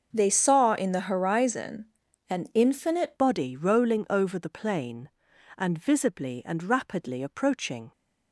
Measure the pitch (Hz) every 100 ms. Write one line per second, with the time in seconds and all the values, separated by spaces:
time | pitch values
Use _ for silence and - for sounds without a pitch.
0 | _ 220 202 - - 277 233 214 190 185
1 | 185 185 185 220 254 180 - - - _
2 | _ _ _ 180 160 220 247 277 330 339
3 | 330 _ 262 214 127 127 175 226 240 220
4 | - 196 190 185 160 - 214 180 120 117
5 | 131 _ _ _ - - 185 160 - 294
6 | 240 - 131 123 - 165 180 262 - 185
7 | - 127 139 - 277 269 - 123 113 _
8 | _ _ _